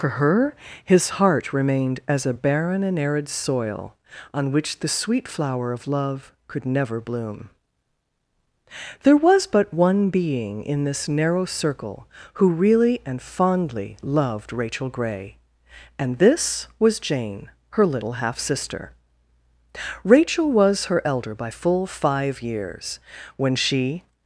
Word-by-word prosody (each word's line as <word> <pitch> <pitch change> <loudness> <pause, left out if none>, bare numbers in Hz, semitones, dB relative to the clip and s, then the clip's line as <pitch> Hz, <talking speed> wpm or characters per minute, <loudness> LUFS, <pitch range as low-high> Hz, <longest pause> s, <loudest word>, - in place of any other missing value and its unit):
For 140 -7 -2
her, 215 - +3 0.3
his 185 +1 +4
heart 195 -5 +3
remained 135 -1 0
as 140 -2 0
a 130 - 0
barren 155 +10 0
and 190 -3 -1
arid 145 0 -2
soil 120 -9 -4 0.4
on 140 -1 -2
which 150 +2 -1
the 160 - -3
sweet 235 - 0
flower 125 -5 -4
of 120 +2 -11
love 140 -1 -4 0.2
could 145 - -8
never 130 -3 -2
bloom. 115 -2 -8 1.5
There 280 +1 +8
was 380 +5 +5
but 205 - +2
one 190 +4 +3
being 125 - -2
in 145 +3 -3
this 140 +2 -3
narrow 165 +5 +1
circle 125 - -5 0.3
who 195 - +4
really 225 +8 +4
and 130 -2 -7
fondly 155 - -2
loved 135 -8 -2
Rachel 120 +2 -4
Gray. 110 - -7 0.6
And 125 -2 -4
this 245 - +4
was 220 0 +3
Jane, 120 - -5 0.2
her 210 -2 +4
little 125 - -4
half 115 +1 -3
sister. - - -4 1.1
Rachel 300 - +5
was 200 -2 +4
her 175 -3 0
elder 125 -7 -3
by 115 +2 -8
full 180 +10 -1
five 140 -6 -2
years. 110 -4 -7 0.4
When 135 -1 0
she 135 +6 0
140 Hz, 135 wpm, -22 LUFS, 125-185 Hz, 1.5 s, There